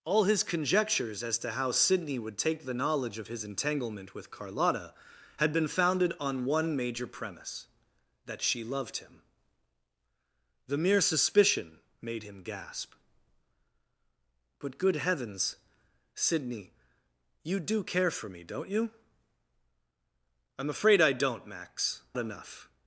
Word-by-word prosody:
All 210 +6 +4
his 205 0 +4
conjectures 165 - +1
as 115 -2 +1
to 120 - -4
how 130 +3 -1
Sidney 160 -1 +4
would 110 -3 -8
take 160 +3 0
the 130 - -4
knowledge 125 -4 -1
of 110 - -9
his 115 -1 -6
entanglement 105 -3 -3
with - - -12
Carlotta - - -2 0.4
had 150 0 +2
been 160 -1 +2
founded 180 +1 +3
on 135 -3 -2
one 160 +3 +1
major 125 -2 -3
premise - - -9 0.6
that - - -9
she 120 - +2
loved 135 +4 -4
him. - - -16 1.4
The 140 +2 -1
mere 195 +6 +4
suspicion 160 - +4 0.2
made 115 -1 -6
him 100 -2 -14
gasp. - - -8 1.6
"But, 135 -2 -8
good 190 0 +3
Heavens, 125 - -1 0.6
Sidney, 125 - -1 0.7
you 185 +5 -1
do 210 +4 -1
care 180 -1 +1
for 110 - -6
me, 85 -2 -14
don't - - -7
you?" 220 +3 0 1.7
"I'm 135 +2 -4
afraid 205 +5 +6
I 155 -3 +8
don't, 130 -2 -1
Max; 90 -10 -4
enough." - - -8
140 Hz, 130 wpm, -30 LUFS, 115-175 Hz, 1.7 s, I